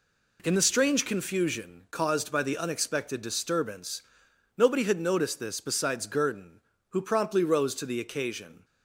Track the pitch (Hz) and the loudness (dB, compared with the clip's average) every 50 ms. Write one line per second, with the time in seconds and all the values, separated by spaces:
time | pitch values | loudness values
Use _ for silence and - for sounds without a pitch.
0 | _ _ _ _ _ _ _ _ - 165 180 196 185 - - 247 269 285 294 240 | _ _ _ _ _ _ _ _ 0 2 4 4 4 4 4 4 4 4 4 0
1 | - - 214 185 - - 196 185 180 156 120 113 95 87 87 87 90 _ - - | 0 0 -2 -4 -2 -2 0 0 0 0 0 -4 -8 -12 -18 -20 -18 _ -4 -2
2 | 160 156 156 147 117 - 147 147 139 135 143 - 170 170 151 - - - 160 143 | 0 0 0 0 -2 0 0 0 0 0 -2 -2 -4 -4 -2 -2 -2 -2 -2 -4
3 | 135 - 135 120 107 117 - - - - 170 170 143 110 101 92 90 - - - | -2 -4 -8 -6 -6 -4 -4 -4 -2 0 0 0 0 -2 -6 -10 -10 -10 -10 -12
4 | - _ _ _ _ _ _ _ _ _ _ - 226 254 277 269 226 190 202 165 | -12 _ _ _ _ _ _ _ _ _ _ 4 4 6 6 2 2 2 0 2
5 | 165 175 190 180 151 - - - 120 110 - - - 139 123 - - 139 131 120 | 2 2 2 2 2 0 -2 -6 -6 -6 -6 -6 -4 -4 -2 0 0 -2 -2 -2
6 | 110 107 104 143 147 143 113 101 92 85 82 95 _ _ _ _ _ _ - 185 | -6 -4 0 0 0 0 0 -4 -14 -20 -20 -20 _ _ _ _ _ _ -4 -4
7 | 185 - 220 220 208 214 196 190 175 156 160 147 139 131 127 - 147 127 123 117 | -2 2 2 2 2 2 2 2 4 4 4 4 4 2 -2 -4 -6 -4 -4 -4
8 | 113 - - 147 131 120 107 - 98 82 80 82 - _ _ _ | -4 -4 -6 -4 -4 -4 -4 -8 -12 -14 -20 -20 -20 _ _ _